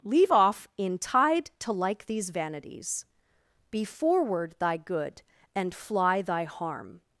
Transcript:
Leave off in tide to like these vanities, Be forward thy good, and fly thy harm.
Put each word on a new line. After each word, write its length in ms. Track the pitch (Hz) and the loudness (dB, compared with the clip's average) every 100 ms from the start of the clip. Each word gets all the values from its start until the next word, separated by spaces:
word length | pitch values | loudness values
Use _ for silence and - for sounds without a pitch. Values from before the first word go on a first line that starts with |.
Leave 280 | 208 285 381 | 2 4 6
off 360 | 254 196 214 - - | 6 6 2 -12 -6
in 200 | 190 185 | -4 -4
tide 540 | - 254 294 330 - _ | 0 2 4 2 -2 _
to 120 | - | -6
like 340 | 196 185 214 - | -2 -2 -4 -6
these 240 | 220 185 | -6 -4
vanities, 720 | 170 156 151 - - - - - _ _ _ _ _ _ | -4 -6 -8 -12 -12 -8 -8 -10 _ _ _ _ _ _
Be 160 | 220 | -6
forward 680 | 214 - 320 359 269 180 165 - | -6 0 2 4 2 -2 -4 -2
thy 200 | 175 165 | -2 -2
good, 440 | 160 170 143 - _ _ _ | -4 -4 -4 -10 _ _ _
and 200 | 196 180 | -4 -4
fly 460 | - - 208 185 190 | -6 -4 2 2 2
thy 240 | 190 170 | 0 -2
harm. 560 | 160 - 165 147 98 - _ _ | -4 -6 -8 -8 -12 -20 _ _